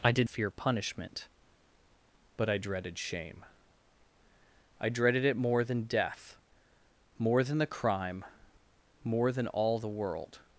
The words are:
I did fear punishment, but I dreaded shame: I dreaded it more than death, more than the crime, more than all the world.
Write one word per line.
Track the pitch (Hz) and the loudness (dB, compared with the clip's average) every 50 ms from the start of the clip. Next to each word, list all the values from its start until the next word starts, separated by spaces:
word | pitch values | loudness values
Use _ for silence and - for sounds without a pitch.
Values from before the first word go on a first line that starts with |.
| - | 4
I | 120 | 4
did | 120 127 123 120 | 4 4 2 2
fear | - - 107 101 | 0 -2 -2 -2
punishment, | - - - 135 123 104 95 - - - 87 - - - - - _ _ _ - _ _ _ _ _ _ _ _ _ _ _ _ _ _ _ _ _ | -2 0 0 0 0 2 -2 -4 -6 -8 -10 -10 -10 -14 -16 -16 _ _ _ -20 _ _ _ _ _ _ _ _ _ _ _ _ _ _ _ _ _
but | - 113 107 | -2 0 0
I | 104 101 | 0 -2
dreaded | 98 101 98 92 90 90 87 | -2 -4 -4 -4 -6 -6 -8
shame: | - - - - 85 80 78 - 92 - - - _ _ _ _ _ _ _ _ _ - _ _ _ _ _ _ _ _ _ _ _ _ _ _ - | -8 -8 -6 -6 -6 -6 -8 -14 -16 -20 -20 -20 _ _ _ _ _ _ _ _ _ -20 _ _ _ _ _ _ _ _ _ _ _ _ _ _ -4
I | - 113 | -4 -2
dreaded | 120 117 120 123 123 127 131 | 0 4 4 4 4 4 2
it | 139 131 | 2 2
more | 123 123 120 120 120 120 | 2 2 2 2 2 2
than | 117 123 120 113 | 2 0 -2 -2
death, | 113 - 110 95 80 - - - - - - _ _ _ _ _ _ _ _ _ _ _ _ _ _ _ - | 0 2 2 2 0 -4 -12 -16 -20 -20 -20 _ _ _ _ _ _ _ _ _ _ _ _ _ _ _ -2
more | 117 113 120 127 131 | 0 4 4 4 2
than | 135 147 156 | 2 2 0
the | 151 | 0
crime, | - - - - 113 98 95 92 92 92 95 - - - - - - _ - _ _ _ _ _ _ _ _ - | 0 -2 -2 0 0 0 0 -2 -6 -6 -8 -10 -14 -18 -20 -20 -20 _ -20 _ _ _ _ _ _ _ _ -4
more | 113 113 117 120 127 123 | -2 0 2 2 2 2
than | 127 120 - | 0 -2 -2
all | - - 107 110 117 110 | 0 0 2 2 2 0
the | 113 107 | -2 -4
world. | 104 104 104 95 80 82 78 - - - - _ _ | -4 -2 -2 -2 -2 -4 -6 -10 -14 -20 -20 _ _